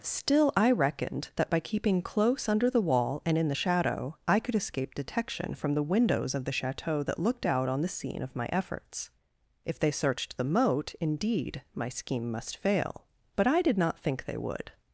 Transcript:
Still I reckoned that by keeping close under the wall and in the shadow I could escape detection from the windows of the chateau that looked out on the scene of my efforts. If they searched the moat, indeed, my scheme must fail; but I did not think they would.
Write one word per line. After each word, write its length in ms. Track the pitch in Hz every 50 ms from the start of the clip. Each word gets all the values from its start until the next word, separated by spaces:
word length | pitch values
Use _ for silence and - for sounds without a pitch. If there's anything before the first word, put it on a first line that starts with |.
| -
Still 480 | - - - - - 277 302 302 277 -
I 140 | 185 214 247
reckoned 580 | 254 190 143 147 - - - - - - - - _
that 160 | - 160 -
by 80 | 175 165
keeping 420 | - - - 208 - 208 190 180
close 500 | 175 - - 208 208 233 262 - - -
under 220 | 214 214 240 247
the 100 | 254 233
wall 400 | 196 165 131 123 120 123 135 151 _
and 100 | 165 160
in 120 | 160 165 151
the 80 | 143
shadow 640 | - - 190 180 180 - 120 113 - 123 139 160 _ _ -
I 120 | 180 220
could 140 | - - 220
escape 400 | 208 - - - 135 131 - -
detection 600 | - 135 - - - 226 - - - - - 139
from 200 | - - 143 147
the 80 | 151
windows 520 | 147 147 180 226 247 202 139 104 120 127 -
of 100 | 139 127
the 80 | 139
chateau 500 | 135 - - 131 139 - - 170 156 147 143
that 160 | - - -
looked 260 | 165 220 254 - -
out 240 | 185 135 127 131 131
on 100 | 131 139
the 80 | 160 185
scene 340 | - - - 127 - -
of 140 | - 131 -
my 140 | - - -
efforts. 580 | - 185 - - - - _ _ - - - - _ _ _ _ _ _ _ _ _ _ _
If 160 | - 127 -
they 120 | - 151
searched 440 | 143 - - 139 123 - - - -
the 80 | - 127
moat, 500 | 135 160 226 262 208 127 143 147 - - -
indeed, 600 | 170 156 151 147 - 220 240 175 - - - 139 _ _ _
my 140 | 143 120 123
scheme 400 | - - - - 139 120 117 120
must 280 | 113 113 - - -
fail; 500 | - - 196 208 175 - - - - _ _ _ _ _ _ _
but 100 | - 202
I 160 | 247 294 359
did 160 | 359 311 220 190
not 200 | 170 165 - -
think 240 | - 165 135 131 -
they 120 | - 117
would. 360 | 113 117 113 - - - - - _ _ _